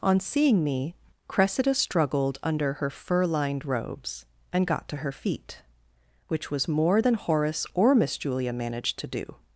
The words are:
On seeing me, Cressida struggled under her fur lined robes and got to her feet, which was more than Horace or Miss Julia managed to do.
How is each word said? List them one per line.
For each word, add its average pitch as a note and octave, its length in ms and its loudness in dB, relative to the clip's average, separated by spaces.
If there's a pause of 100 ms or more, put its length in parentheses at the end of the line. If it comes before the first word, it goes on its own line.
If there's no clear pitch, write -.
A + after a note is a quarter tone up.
On F#3+ 160 4
seeing B3+ 440 2
me, C#3+ 320 -2 (320)
Cressida B3+ 480 2
struggled C#3 680 0
under D3+ 320 -2
her C#3 160 -4
fur F3+ 360 -2
lined C#3+ 400 -2
robes - 600 -6 (280)
and F#3 120 2
got - 240 -2
to D3 80 -6
her C#3 140 -4
feet, - 520 -6 (640)
which - 220 -4
was C#3+ 180 -2
more E3 320 4
than A#3+ 160 4
Horace D#3 580 0
or A#3+ 220 4
Miss E3+ 220 2
Julia B2+ 360 -2
managed A#2+ 460 -4
to - 80 -8
do. - 300 -8 (180)